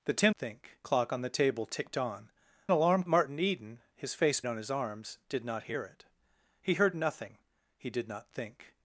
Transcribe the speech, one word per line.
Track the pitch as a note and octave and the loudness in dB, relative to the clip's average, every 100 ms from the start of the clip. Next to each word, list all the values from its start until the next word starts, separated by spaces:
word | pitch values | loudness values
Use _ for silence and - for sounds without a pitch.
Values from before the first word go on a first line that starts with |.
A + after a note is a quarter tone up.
The | - | -2
tin | C3+ G#3+ - | 2 2 2
think | A#2+ G#2+ - - | -6 -8 -20 -20
clock | - C3 A#2+ | 0 2 2
on | B2+ | -2
the | B2+ | -4
table | - C#3 A#2 | 2 2 2
ticked | G#2+ - - C#3 | -6 -6 -6 -4
on, | B2 G2+ A2 _ _ _ - | -4 -6 -14 _ _ _ 0
alarm | E3+ E3 F#3+ F3 | 4 6 4 4
Martin | E3+ C#3 C#3+ | 4 4 0
Eden, | F#3+ D#3+ G#2+ A#2+ _ | -2 -2 -8 -16 _
his | _ C#3 | _ -10
face | - D#3 C3+ | 2 2 2
on | B2 A2+ | -4 -4
his | G#2+ | -4
arms, | C3+ A#2 G#2+ A2 - _ | -4 -4 -6 -12 -16 _
did | C3+ | -4
not | A#2 A2+ | -2 -6
hear | - D3+ | -4 -6
it. | F#2+ _ - _ _ _ _ _ | -6 _ -20 _ _ _ _ _
He | - | -2
heard | E3 G3+ | 2 2
nothing. | E3+ D#3+ - G2+ A2 _ _ _ _ | 2 -2 -4 -14 -14 _ _ _ _
He | B2+ | -4
did | A#2 A2 | -4 -4
not | G#2+ - | -8 -8
think. | - A2 - - _ | -10 -10 -12 -20 _